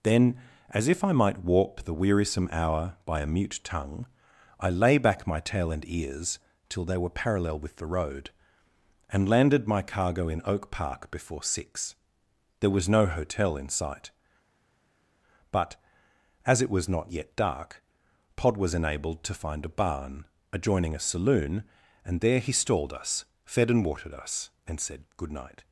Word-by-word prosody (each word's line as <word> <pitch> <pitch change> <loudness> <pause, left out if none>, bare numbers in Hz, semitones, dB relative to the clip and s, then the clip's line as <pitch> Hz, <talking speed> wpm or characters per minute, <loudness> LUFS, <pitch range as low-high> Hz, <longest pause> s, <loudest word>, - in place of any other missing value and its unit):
Then, 120 +3 +6 0.3
as 105 +6 +1
if 180 +2 +4
I 200 - +4
might 100 - +3
warp 95 +2 +3
the 85 - -5
wearisome 100 +1 +3
hour 80 +1 -1
by 80 -3 -2
a 75 - -4
mute 90 +6 -1
tongue, 75 - -7 0.5
I 90 - +1
lay 115 +11 +7
back 115 -8 +3
my 75 - -1
tail 90 -2 -2
and 80 -1 -5
ears 85 0 -3 0.3
till 90 - -4
they 95 +2 -1
were 90 0 -1
parallel 85 -6 -1
with 75 0 -11
the - - -10
road, 80 -5 -4 0.8
and 100 0 +2
landed 130 +1 +6
my 105 -2 +2
cargo 90 -3 -2
in 80 +1 -4
Oak 100 0 -2
Park - - -7
before - - -10
six. - - -2 0.7
There 100 - +5
was 100 -2 +2
no 110 0 +6
hotel 80 -3 -1
in 70 0 -10
sight, - - -3 1.4
but - - 0 0.7
as 130 0 +6
it 130 - +1
was 95 -2 0
not 85 -2 -3
yet 80 -3 -9
dark, - - -2 0.5
Pod 125 -4 +3
was 95 -4 0
enabled 80 0 -2
to - - -3
find 75 -2 -7
a - - -10
barn, 70 +2 -3 0.3
adjoining 90 -6 0
a - - -9
saloon, 90 +9 +2 0.4
and 90 -1 -3
there 120 +3 +5
he 130 +2 -2
stalled 75 - +3
us, - - -2 0.2
fed 120 -1 +3
and 120 -4 +5
watered 75 - -5
us, - - -5 0.2
and 80 -3 -7
said - - -4
good - - -8
night. 70 -4 -12
90 Hz, 170 wpm, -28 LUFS, 80-105 Hz, 1.4 s, lay